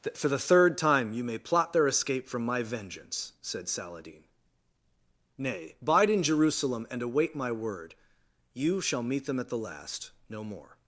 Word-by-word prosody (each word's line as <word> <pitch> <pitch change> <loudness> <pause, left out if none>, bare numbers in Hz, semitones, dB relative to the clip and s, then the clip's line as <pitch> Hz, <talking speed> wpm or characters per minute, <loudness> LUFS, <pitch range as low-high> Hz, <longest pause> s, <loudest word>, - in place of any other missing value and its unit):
"That - - -6
for 150 - 0
the 140 -1 0
third 180 +1 +6
time 140 -9 +3
you 120 +2 -4
may 115 -2 -4
plot 170 +6 +1
their - - +5
escape 135 -1 +1
from 125 -2 -4
my 120 0 -1
vengeance?" 110 -6 -7
said - - -7
Saladin. 80 -3 -7 1.1
"Nay, 130 -12 -6
bide 200 +7 +5
in 205 -4 +3
Jerusalem 150 -6 +2
and 125 - -6
await 150 +7 0
my 130 -4 -3
word; 110 -7 -7 0.6
you 170 +8 -1
shall 125 -7 -1
meet 135 +3 -3
them 135 -3 -3
at 125 - -6
the 120 - -3
last, 110 -1 -8 0.2
no 110 0 -10
more." 100 -4 -14
125 Hz, 175 wpm, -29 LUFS, 115-150 Hz, 1.1 s, third